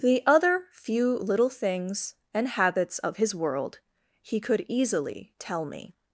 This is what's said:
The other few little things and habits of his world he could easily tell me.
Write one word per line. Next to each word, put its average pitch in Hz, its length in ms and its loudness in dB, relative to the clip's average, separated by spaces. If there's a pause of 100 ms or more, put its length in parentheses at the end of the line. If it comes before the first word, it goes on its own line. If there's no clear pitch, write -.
The 254 240 4
other 359 460 4
few 247 440 0
little 214 360 0
things 185 640 -4 (180)
and 233 140 0
habits 185 520 0
of - 180 -4
his 208 200 0
world 139 440 -4 (420)
he 220 180 -4
could 220 260 -2
easily 175 720 -2
tell 165 280 -6
me. 143 280 -12 (200)